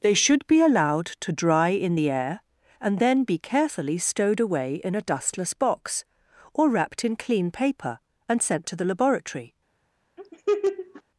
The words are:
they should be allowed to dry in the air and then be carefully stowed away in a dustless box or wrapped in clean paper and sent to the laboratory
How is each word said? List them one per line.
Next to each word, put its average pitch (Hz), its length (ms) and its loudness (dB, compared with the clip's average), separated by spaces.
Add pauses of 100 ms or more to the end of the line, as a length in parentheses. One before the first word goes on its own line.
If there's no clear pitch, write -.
they 208 140 4
should 285 320 2
be 320 140 6
allowed 170 440 4 (160)
to - 100 -4
dry 165 380 2
in 185 260 0
the 151 160 2
air 135 320 -4 (380)
and 202 220 -2
then 262 240 2
be 170 160 0
carefully 175 580 -2
stowed 208 420 0
away 147 440 -2
in 185 100 -4
a 208 80 -4
dustless 175 520 -6
box - 500 -2 (500)
or 302 160 4
wrapped 180 340 -2
in 226 120 0
clean 185 340 0
paper 202 480 -4 (300)
and 233 160 0
sent 160 240 -4
to - 80 -8
the 180 100 -4
laboratory 185 680 -2 (1600)